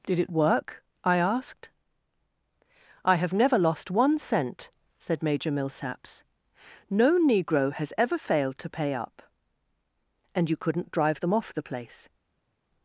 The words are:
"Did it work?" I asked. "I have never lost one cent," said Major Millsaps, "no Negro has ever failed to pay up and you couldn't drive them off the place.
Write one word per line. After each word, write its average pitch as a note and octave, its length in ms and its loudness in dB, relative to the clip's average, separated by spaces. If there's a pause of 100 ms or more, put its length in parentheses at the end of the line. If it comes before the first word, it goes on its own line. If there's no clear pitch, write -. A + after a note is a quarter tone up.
"Did F3 140 0
it F3+ 100 -2
work?" E3+ 540 0 (200)
I F3+ 140 4
asked. G3+ 520 -2 (1300)
"I F#3 120 4
have E3+ 180 -2
never A#3 240 4
lost E3 340 0
one C4+ 260 2
cent," - 520 -2 (300)
said D#3+ 240 -4
Major D3+ 280 0
Millsaps, - 720 -6 (640)
"no B3+ 300 4
Negro E3+ 540 2
has D3+ 240 -6
ever B3 200 0
failed C#3 420 -2
to E3 100 -10
pay C#3+ 240 -4
up - 300 -8 (1080)
and E3+ 160 0
you D#3+ 80 -2
couldn't E3 340 -4
drive D#3 280 0
them F3 140 -2
off A3 200 -2
the D3 100 -6
place. - 460 -12 (760)